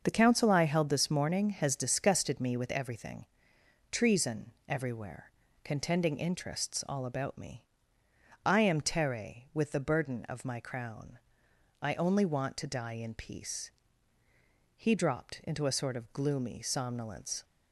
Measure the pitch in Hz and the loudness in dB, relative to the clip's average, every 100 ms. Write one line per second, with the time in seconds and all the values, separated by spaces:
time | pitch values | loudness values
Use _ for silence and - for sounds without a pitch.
0 | - 190 233 240 226 185 160 160 147 143 | 0 6 6 6 6 6 6 2 2 2
1 | - 147 147 185 208 196 147 131 131 - | 2 2 2 0 -2 0 0 0 0 2
2 | 202 185 - 131 127 123 123 139 131 113 | 4 4 0 -2 -2 -2 -2 -4 -4 -8
3 | - 104 - _ _ _ _ _ _ - | -10 -12 -14 _ _ _ _ _ _ 2
4 | 233 196 131 107 104 _ - 139 127 113 | 4 4 2 -4 -10 _ -6 -2 -2 -4
5 | 101 73 - _ _ _ - 143 - 175 | -8 -12 -18 _ _ _ -4 -4 0 2
6 | 170 147 165 180 - - - - - 139 | 2 0 -2 -2 -6 -6 -6 -6 -6 -6
7 | 127 127 135 - 98 117 _ _ _ _ | -4 -4 -6 -8 -14 -16 _ _ _ _
8 | _ _ _ - - 202 208 160 - 170 | _ _ _ -2 4 6 6 4 2 2
9 | 147 117 98 120 - 156 147 147 131 156 | 2 0 -8 -14 -6 0 0 0 2 2
10 | 143 120 - 127 131 117 - 131 117 107 | 2 -4 -6 -8 -6 -8 -8 -8 -8 -10
11 | - 123 _ _ _ _ _ _ 143 - | -16 -20 _ _ _ _ _ _ -4 0
12 | 165 202 196 147 135 - 143 131 117 113 | 2 4 4 2 -2 -6 -6 -6 -6 -6
13 | 113 110 - - - - - _ _ _ | -8 -10 -12 -12 -8 -10 -10 _ _ _
14 | _ _ _ _ _ _ _ _ 220 214 | _ _ _ _ _ _ _ _ 0 2
15 | 165 123 - - - 151 143 - 139 120 | 2 -2 -8 -10 -6 -2 0 0 -2 -4
16 | 117 - 139 139 120 113 - 143 123 120 | -8 -2 0 0 -4 -6 -6 -4 -4 -6
17 | 113 82 - - - _ _ | -8 -10 -8 -10 -10 _ _